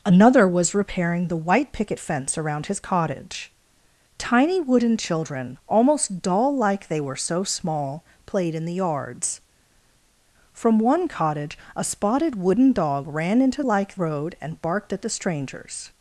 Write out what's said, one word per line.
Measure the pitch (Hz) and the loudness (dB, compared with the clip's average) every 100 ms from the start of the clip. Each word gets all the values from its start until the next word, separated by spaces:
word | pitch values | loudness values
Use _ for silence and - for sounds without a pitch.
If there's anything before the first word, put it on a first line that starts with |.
Another | 208 180 226 262 190 | 8 8 10 8 6
was | 180 170 | 4 2
repairing | 202 202 - 170 175 175 | 0 -2 -2 -2 -2 -2
the | |
white | 170 160 202 285 | -4 2 0 0
picket | - 208 147 | -6 -6 -6
fence | - 151 135 | -4 -4 -4
around | - 156 147 | -4 -4 -6
his | 151 202 | -6 -8
cottage. | - 185 160 - - - - _ _ _ _ _ _ - | -2 -2 -2 -6 -12 -14 -14 _ _ _ _ _ _ -14
Tiny | - 240 302 359 | 0 2 4 0
wooden | 269 247 240 220 | 2 2 2 0
children, | - 160 160 131 127 135 - | -2 -4 -4 -8 -10 -14 0
almost | 214 254 294 - 180 | 4 4 2 -2 -4
doll | 190 185 262 | 0 0 0
like | 285 208 196 - | 2 0 0 -4
they | 156 | -4
were | 143 | -4
so | 131 - 175 | -6 -4 -2
small, | 196 - 175 156 139 151 _ _ | -2 -4 -4 -4 -4 -8 _ _
played | - 208 170 | -6 -2 -2
in | 160 | -4
the | 160 | -6
yards. | 175 185 147 123 120 - - _ _ _ _ _ _ _ _ _ _ _ | -4 -2 -4 -6 -8 -8 -8 _ _ _ _ _ _ _ _ _ _ _
From | - 233 220 | -2 2 4
one | 226 320 349 | 4 2 0
cottage | - 156 147 147 - - | -2 -2 -2 -8 -12 -14
a | - | -8
spotted | - - 202 254 330 | -8 -2 -2 0 -2
wooden | 226 180 196 262 | 0 0 4 4
dog | 240 156 139 151 | 4 0 -2 -4
ran | 151 170 240 | -4 0 2
into | 269 247 | 2 0
like | 269 202 196 | 0 0 -2
road | 196 165 147 156 - | -4 -4 -2 -6 -8
and | 156 165 | -12 -8
barked | 165 190 - | -4 -4 -4
at | - | -8
the | 226 | -6
strangers. | - 196 151 131 - - - - _ | -6 -4 -4 -6 -12 -14 -16 -16 _